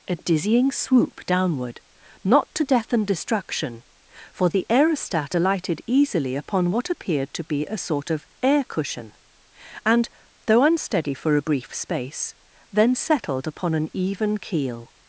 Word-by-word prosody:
A 180 - -1
dizzying 210 - +2
swoop 255 -2 +2
downward, 170 -10 -1 0.4
not 240 +10 +4
to 320 - +2
death 250 -4 +1
and 220 -3 +3
destruction, 175 - -3 0.5
for 180 -1 +2
the 185 +2 0
aerostat 235 - +2
alighted 180 -2 0
easily 200 - +2
upon 175 +4 0
what 240 - -1
appeared 150 - -2
to 165 - -4
be 150 -1 -2
a 220 - -6
sort 155 -2 -3
of 155 -2 -2 0.2
air 280 +2 +4
cushion, 125 - -5 0.7
and, 235 +1 +4 0.4
though 230 +4 +6
unsteady 200 - +2
for 150 +2 0
a 145 - +3
brief 145 -3 -2
space, 130 +4 -4 0.4
then 220 +5 +4
settled 225 - 0
upon 160 +1 -2
an 155 0 -1
even 200 +3 -1
keel. 130 - -5
180 Hz, 145 wpm, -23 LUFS, 150-230 Hz, 0.7 s, though